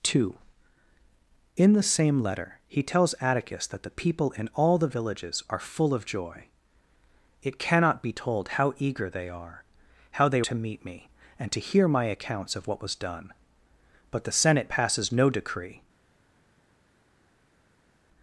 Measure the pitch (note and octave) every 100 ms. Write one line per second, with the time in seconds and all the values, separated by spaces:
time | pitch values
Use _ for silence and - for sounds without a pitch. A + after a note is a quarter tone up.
0 | - D3 G2+ - - _ _ _ _ _
1 | _ _ _ _ _ - F#3+ G#3 G3 -
2 | D3+ C#3 G#2 F#2 E2+ - _ D3 C3 F3+
3 | E3+ - C3 B2+ - G2+ - G2 - -
4 | E3+ D#3+ C#3+ - A2 - D#3+ F3 D#3 A#2+
5 | A2+ G2 F2 - - F2+ - - D#3 B2+
6 | - G#2 E2+ - - _ _ _ _ _
7 | _ _ _ _ C#3 - - E3+ E3 -
8 | A#2+ - - G#2+ F2+ - C#3 - C#3 B2+
9 | F#2+ F#2 F2+ F2 E2+ - _ _ _ _
10 | _ - C#3+ C3 A2+ A#2+ A2+ G#2+ F#2+ F2
11 | - _ - - A2+ - - G3 F3+ C3+
12 | A2+ G2 - G#2+ F#2 G2+ - G2+ G2+ -
13 | F#2+ E2+ F#2 - _ _ _ _ _ _
14 | _ A#2 - - D#3+ D3 - - B2 -
15 | G#2 A#2+ C3+ A2+ - - F2+ F2 _ _
16 | _ _ _ _ _ _ _ _ _ _
17 | _ _ _ _ _ _ _ _ _ _
18 | _ _